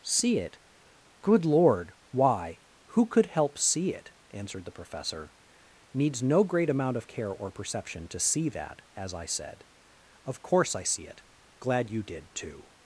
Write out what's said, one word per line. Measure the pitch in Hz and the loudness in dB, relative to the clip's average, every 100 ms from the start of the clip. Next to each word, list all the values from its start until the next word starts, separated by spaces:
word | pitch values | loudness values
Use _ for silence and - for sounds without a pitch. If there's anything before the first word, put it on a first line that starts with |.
"See | - - 240 185 | 0 2 2 2
it! | 85 - - - - - - - | -2 -10 -20 -20 -20 -20 -20 -6
Good | 196 214 | 4 4
Lord, | 165 151 170 95 85 - - | 6 6 6 4 -2 -16 -4
why, | 127 135 107 82 82 - - | 4 4 4 -4 -12 -20 -20
who | - 226 | -2 2
could | 233 226 196 | 4 4 4
help | 165 147 - | 2 0 2
see | - 156 185 | 0 2 -2
it?" | - - - - | -4 -12 -20 -16
answered | 104 101 95 | -12 -10 -10
the | 90 | -12
Professor. | - 85 80 - 80 76 - - - - - - | -14 -12 -8 -8 -8 -12 -18 -20 -20 -20 -20 -8
"Needs | 131 151 123 | -2 0 0
no | 127 160 | 2 4
great | 196 175 165 | 4 2 2
amount | 135 131 120 | 0 0 -2
of | |
care | - - 107 | -6 -8 -6
or | 95 98 | -6 -8
perception | - 101 110 - 82 82 | -8 -8 -8 -8 -12 -10
to | 90 | -4
see | - 151 160 | -2 0 -2
that, | 82 71 - - | -6 -10 -12 -18
as | - 95 | -12 -10
I | 87 80 | -8 -8
said. | - 76 - - _ _ - - - | -8 -8 -16 -20 _ _ -20 -20 -14
Of | - - | -10 -10
course, | - 185 - | 2 2 2
I | 98 | -2
see | 90 - | -4 -4
it. | - - - - - - | -8 -18 -20 -20 -20 -8
Glad | 127 127 113 | 0 0 0
you | 110 | -4
did, | 98 82 - | -6 -12 -12
too!" | - 78 73 - - | -12 -12 -14 -20 -20